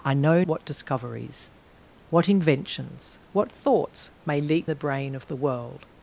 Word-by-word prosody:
I 135 - +2
know 155 +5 +5
what 160 -1 -2
discoveries, 130 -5 -6 0.6
what 170 +2 +4
inventions, 160 - +1
what - - +2
thoughts - - 0
may 145 -1 0
leap 160 +2 +1
the 160 -1 -2
brain 135 -2 -3
of 135 - -10
the 145 - -5
world. 130 -4 -4
145 Hz, 150 wpm, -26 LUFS, 135-160 Hz, 0.6 s, know